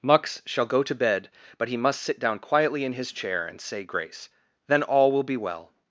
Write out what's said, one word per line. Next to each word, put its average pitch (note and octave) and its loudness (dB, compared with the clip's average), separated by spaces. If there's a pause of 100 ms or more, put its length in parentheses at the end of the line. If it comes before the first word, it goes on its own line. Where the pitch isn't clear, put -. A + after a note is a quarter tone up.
Mux - 2
shall B2 -2
go B2+ 2
to C3+ -2
bed, G#2+ 0 (280)
but A#2 -2
he B2 -4
must C3 0
sit - -4
down A2 -2
quietly D3 0
in C3 -4
his B2 -8
chair F#2 -4
and E2+ -14
say G#2 -10
grace; E2+ -8 (380)
then D3 2
all C3+ 4
will C3+ 0
be C3 -4
well." E2+ -8 (200)